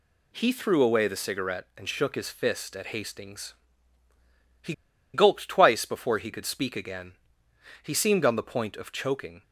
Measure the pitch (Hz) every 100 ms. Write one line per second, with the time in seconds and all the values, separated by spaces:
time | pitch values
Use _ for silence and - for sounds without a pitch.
0 | _ _ _ - 233 254 - 165 123 113
1 | 104 95 - 98 92 92 - - 95 -
2 | 143 120 - - 123 95 - 95 95 113
3 | 101 - 101 104 - - _ _ _ _
4 | _ _ _ _ _ _ - 156 _ _
5 | _ - 202 - - - 165 110 - 113
6 | 127 107 110 104 - - 127 107 98 92
7 | 90 - _ _ _ _ - - - 143
8 | 214 196 139 113 - 127 107 - - -
9 | 135 139 82 85 _